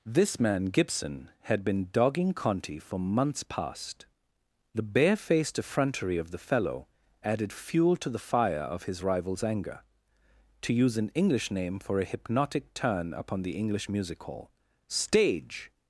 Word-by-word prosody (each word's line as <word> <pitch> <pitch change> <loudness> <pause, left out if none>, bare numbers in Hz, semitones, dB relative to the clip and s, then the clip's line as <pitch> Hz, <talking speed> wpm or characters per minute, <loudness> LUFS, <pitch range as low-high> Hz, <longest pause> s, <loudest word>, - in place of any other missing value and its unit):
This 185 - +3
man 100 -5 +2
Gibson 80 - 0
had 105 -3 0
been 95 -3 -1
dogging 140 - +3
Conti 95 - -2
for 95 +3 -7
months 125 +10 +1
past. - - -7 0.7
The 110 - -1
barefaced 160 - +3
effrontery 135 - 0
of 85 +1 -4
the 90 - -7
fellow 65 -6 -1 0.3
added 105 -1 -1
fuel 170 +1 +3
to 150 - -4
the 115 - -6
fire 110 -11 +2
of 85 - -6
his 95 -1 -6
rival's 95 +1 -1
anger. 110 -4 -3 0.8
To - - 0
use 120 -1 +4
an 110 -2 0
English 170 - +3
name 95 -1 -3
for 100 0 -1
a 95 - +1
hypnotic 140 - -2
turn 90 -10 -1
upon 100 -2 -5
the 90 0 -5
English 105 -1 -2
music 100 -5 -4
hall - - -12 0.4
stage! - - +2
105 Hz, 150 wpm, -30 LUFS, 95-130 Hz, 0.8 s, use